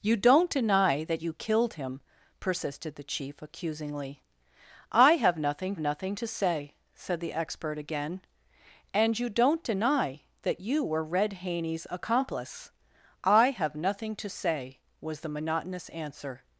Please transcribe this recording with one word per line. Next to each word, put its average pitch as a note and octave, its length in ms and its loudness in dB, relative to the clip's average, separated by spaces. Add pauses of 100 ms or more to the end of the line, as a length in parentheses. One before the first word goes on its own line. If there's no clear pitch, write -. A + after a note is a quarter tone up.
"You A3 140 4
don't C4+ 320 8
deny G3 540 2
that D#3+ 180 -2
you E3 120 -2
killed A3+ 420 0
him?" C3+ 260 -6 (380)
persisted - 560 -4
the C#3+ 80 -12
chief - 380 -8
accusingly. D3 840 -8 (680)
"I C4 260 8
have G3 200 4
nothing D#3 420 -2
nothing D#3+ 380 -2
to A3+ 120 -6
say," E3 460 -2 (220)
said E3+ 240 -4
the E3+ 140 -6
expert D#3 440 -4
again. D3+ 440 -6 (720)
"And A3 260 2
you A#3+ 100 -2
don't B3+ 340 4
deny G3+ 600 0 (180)
that - 180 0
you B3+ 240 0
were D#3+ 200 0
Red F3+ 300 0
Haney's E3+ 580 -4
accomplice?" F3+ 800 -4 (520)
"I A3 280 6
have E3 240 -2
nothing G3+ 400 -2
to G3+ 140 -8
say," C#3+ 500 -4 (200)
was D#3 220 -6
the D#3 80 -6
monotonous D#3+ 600 -4
answer. D3 520 -8 (180)